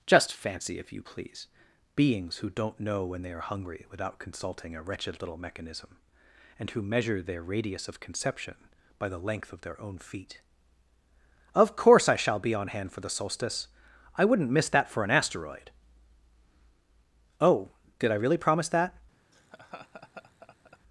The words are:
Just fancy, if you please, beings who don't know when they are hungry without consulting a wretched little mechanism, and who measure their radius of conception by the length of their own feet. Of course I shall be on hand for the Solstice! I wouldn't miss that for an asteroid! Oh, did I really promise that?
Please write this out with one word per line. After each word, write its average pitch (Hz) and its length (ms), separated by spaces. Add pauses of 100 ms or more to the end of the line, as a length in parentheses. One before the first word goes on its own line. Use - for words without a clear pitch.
Just - 280
fancy, 92 460
if - 120
you 101 100
please, - 460 (480)
beings 110 420
who 104 120
don't 110 300
know 104 260
when 90 160
they 90 100
are 85 100
hungry 92 500
without 95 280
consulting 90 560
a 80 60
wretched 90 400
little 85 160
mechanism, 82 600 (640)
and 110 120
who 113 100
measure 107 400
their 90 220
radius 95 440
of - 120
conception - 560 (440)
by 101 100
the 92 100
length 101 340
of 90 80
their - 180
own 101 180
feet. - 440 (1120)
Of 208 220
course - 320
I 127 80
shall 110 240
be 113 140
on 101 160
hand 98 220
for 101 100
the 95 80
Solstice! - 580 (500)
I 175 80
wouldn't 196 260
miss 147 180
that - 200
for 110 140
an 101 80
asteroid! 85 600 (1700)
Oh, 139 300 (300)
did 117 120
I 110 40
really 127 220
promise 160 320
that? 175 320 (1900)